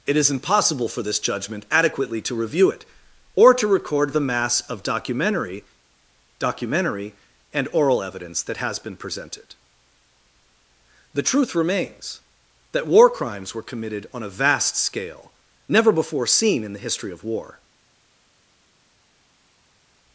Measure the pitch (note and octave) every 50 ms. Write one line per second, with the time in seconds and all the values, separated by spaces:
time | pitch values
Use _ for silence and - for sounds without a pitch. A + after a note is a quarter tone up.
0 | _ - C#3+ D3+ C#3+ C#3+ C#3+ C3 - - G3+ G#3+ - - D#3+ B2 B2 G#2+ - B2
1 | G#2 G#2 G2+ - - A#2+ G#2 G2+ F#2+ G2+ G#2+ G#2+ - _ D3+ D#3+ E3 D#3+ D#3+ -
2 | C3+ A2+ A2+ A2+ G#2 - B2+ A2+ A#2 G#2+ C3 E3+ F#3+ D#3 - - - - - -
3 | _ - - - _ _ _ F3+ A3 B3+ A#3+ B3 G#3+ G#3+ G3 F3 - - D3+ C#3+
4 | D3 C#3+ C#3 D3+ D3 C3 B2 A#2+ A#2+ A#2+ - - - - B2 G2+ - - A#2 A2+
5 | - - A#2+ B2+ D#3+ G#3 G#3+ E3+ A2+ F2+ F#2 G#2 - _ _ _ _ _ _ _
6 | _ _ _ _ _ _ _ _ C3+ B2+ A#2+ - B2 A2 C3+ F3 F#3+ D3+ A2 G2
7 | G2+ G#2+ - _ _ _ _ _ _ _ - D3+ C3 - - E3 D3 C3+ B2+ A2
8 | G2 F#2 F2 F#2 F2 E2+ E2+ - - - A2+ - B2+ A#2 G#2 - - A2 F#2+ -
9 | - F#2+ - G2 E2 - - - - _ - _ _ _ _ _ _ _ _ _
10 | _ _ _ _ _ _ _ _ _ _ _ _ _ _ _ _ _ _ _ _
11 | _ _ _ C3+ C#3 - - C#4+ - - - E3+ D#3+ E3 G3 G3 - - - -
12 | - - - - _ _ _ _ _ _ _ _ _ _ - G3 - D#3 D#3+ G#3
13 | A#3+ A#3 A#3+ - D3+ A#2+ G#2 G2+ F#2+ - - A2+ G#2 - B2+ A#2 A2 A2 G#2+ G#2
14 | G2+ - - B2 A2+ G2+ F#2 G2 C3+ C#3+ C#3+ B2 - - - - - - - A2+
15 | F#2+ E2+ D2+ C#2+ - - _ _ _ _ _ _ _ - D3+ G#3+ G#3+ A3+ F#3 D#3+
16 | D#3 - E3 C3+ A#2+ - - - A3+ A3 F3 A#2+ G#2+ G#2 G2+ G2 - A#2+ - -
17 | - G2+ F2 E2 G2 A2 A2+ G2+ D#2 D2+ - - _ _ _ _ _ _ _ _
18 | _ _ _ _ _ _ _ _ _ _ _ _ _ _ _ _ _ _ _ _
19 | _ _ _ _ _ _ _ _ _ _ _ _ _ _ _ _ _ _ _ _
20 | _ _